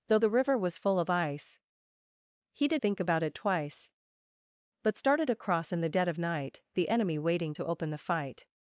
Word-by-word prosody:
Though 220 Hz, -1 st, +6 dB
the 220 Hz, 0 st, +4 dB
river 260 Hz, +4 st, +3 dB
was 180 Hz, -5 st, -1 dB
full 195 Hz, -2 st, +2 dB
of 175 Hz, -, -1 dB
ice 160 Hz, -5 st, -1 dB, 0.9 s
He 290 Hz, -, +1 dB
did 310 Hz, -1 st, 0 dB
think 205 Hz, -2 st, 0 dB
about 170 Hz, -3 st, +1 dB
it 155 Hz, -, -2 dB
twice, 165 Hz, -8 st, -2 dB, 0.9 s
But 215 Hz, -1 st, +1 dB
started 290 Hz, +2 st, +3 dB
across 180 Hz, -8 st, 0 dB
in 175 Hz, -1 st, -1 dB
the 165 Hz, -, 0 dB
dead 180 Hz, +2 st, +2 dB
of 170 Hz, -2 st, -1 dB
night, 170 Hz, -5 st, -4 dB
The 180 Hz, -2 st, +1 dB
enemy 210 Hz, -8 st, +2 dB
waiting 165 Hz, 0 st, 0 dB
to -, -, -5 dB
open 165 Hz, -2 st, -3 dB
the 150 Hz, -, -5 dB
fight. 150 Hz, -5 st, -4 dB
175 Hz, 195 wpm, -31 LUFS, 165-215 Hz, 0.9 s, Though